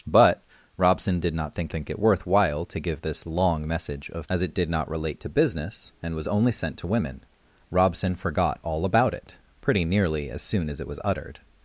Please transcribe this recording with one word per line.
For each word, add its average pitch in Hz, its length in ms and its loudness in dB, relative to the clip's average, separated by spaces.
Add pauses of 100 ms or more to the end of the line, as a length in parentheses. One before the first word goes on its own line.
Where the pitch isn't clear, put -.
But 95 360 6 (340)
Robson 90 420 2
did 82 140 0
not 78 200 -4
think 82 200 -6
think 80 220 -6
it 76 100 -4
worth 101 260 4
while 87 400 2
to - 140 -6
give 76 220 -2
this 80 240 -4
long 80 420 0
message 73 420 -4
of 80 200 -8
as 90 140 0
it 82 120 -4
did 85 140 0
not 80 200 0
relate 78 320 -4
to - 80 -8
business, 87 640 -2 (100)
and 82 120 -4
was 78 120 -4
only 110 260 2
sent 76 260 -2
to - 80 -8
women, 85 380 -2 (460)
Robson 90 440 2
forgot 85 480 -2
all 82 220 -2
about 113 300 2
it, - 220 -14 (240)
pretty 101 240 2
nearly 80 460 0
as 65 120 -6
soon 82 260 0
as 73 120 -6
it - 60 -6
was - 180 -8
uttered. 82 360 -4 (240)